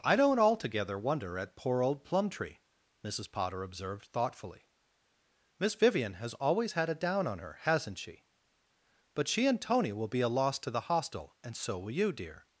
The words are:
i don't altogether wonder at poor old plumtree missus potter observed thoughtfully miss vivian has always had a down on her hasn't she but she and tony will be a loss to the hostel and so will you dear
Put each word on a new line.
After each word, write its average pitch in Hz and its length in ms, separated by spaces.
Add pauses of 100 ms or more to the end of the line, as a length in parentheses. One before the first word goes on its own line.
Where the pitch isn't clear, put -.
i 151 120
don't 269 240
altogether 107 580
wonder 101 400
at 95 180
poor 127 280
old 139 200
plumtree 175 540 (460)
missus 104 240
potter 92 340
observed 95 460
thoughtfully 120 560 (960)
miss 202 160
vivian 143 400
has 113 200
always 190 360
had 165 180
a 160 60
down 180 320
on 104 100
her 82 240
hasn't 151 380
she - 260 (880)
but 147 140
she 233 180
and 262 160
tony 220 320
will 110 140
be 123 140
a 120 80
loss 135 300
to - 120
the 117 160
hostel 113 560
and 113 120
so - 220
will 98 140
you 190 200
dear 87 360 (120)